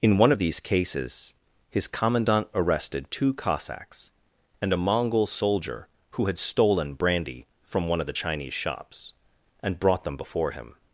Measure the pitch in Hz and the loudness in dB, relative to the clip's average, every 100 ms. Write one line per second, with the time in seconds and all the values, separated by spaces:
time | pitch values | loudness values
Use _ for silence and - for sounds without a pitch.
0 | 113 98 120 131 85 - - 92 90 71 | 6 8 6 6 0 -2 0 0 0 -4
1 | 64 - - _ _ _ _ 104 - - | -6 -10 -12 _ _ _ _ -4 -4 -2
2 | 113 120 113 107 - 101 87 78 - 69 | 0 2 4 2 2 0 2 0 -2 -8
3 | 69 - 135 135 - 76 - 55 - - | -8 -2 -2 0 -2 -2 -4 -10 -14 -20
4 | - _ _ _ _ _ 98 90 90 110 | -20 _ _ _ _ _ 0 2 2 2
5 | 120 113 104 - 104 101 76 57 - _ | 2 2 0 0 0 0 -2 -10 -14 _
6 | _ - 98 90 - - 107 95 73 71 | _ -2 -2 0 -2 2 4 4 0 0
7 | 90 87 76 64 - _ _ 98 85 85 | 2 2 -2 -12 -18 _ _ -4 0 -2
8 | 71 71 85 76 67 - - 65 - - | -2 -4 -4 -6 -6 -6 -6 -8 -12 -16
9 | - _ _ _ _ _ 101 87 95 92 | -16 _ _ _ _ _ -6 0 2 2
10 | 85 69 - 85 78 62 58 - _ | -2 -8 -6 -2 -2 -4 -14 -20 _